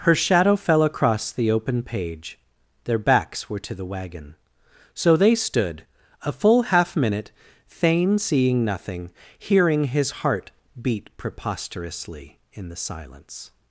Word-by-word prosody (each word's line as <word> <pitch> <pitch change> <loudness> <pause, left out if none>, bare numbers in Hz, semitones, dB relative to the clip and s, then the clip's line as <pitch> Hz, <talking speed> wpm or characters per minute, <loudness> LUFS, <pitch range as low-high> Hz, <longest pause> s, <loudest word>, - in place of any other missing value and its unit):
Her 170 - +5
shadow 185 +5 +4
fell 165 -6 +3
across 115 -8 +1
the 115 -3 0
open 120 +2 -1
page; 85 -9 -8 0.5
their 115 -1 0
backs 105 - +1
were 105 - -4
to 100 - -9
the 95 0 -9
wagon. 90 -5 -10 0.6
So 165 -2 +5
they 210 +7 +5
stood 225 - -2 0.4
a - - -2
full 230 +4 +4
half 175 -4 +2
minute, 105 - -1 0.4
Thane 175 +4 +2
seeing 130 - +1
nothing, 90 -3 -6 0.3
hearing 170 -7 +3
his 140 +1 0
heart - - -3 0.3
beat 115 -5 -4
preposterously 75 -4 -8
in 95 -4 -11
the 85 - -13
silence. 75 -5 -10
120 Hz, 135 wpm, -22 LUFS, -, 0.6 s, Her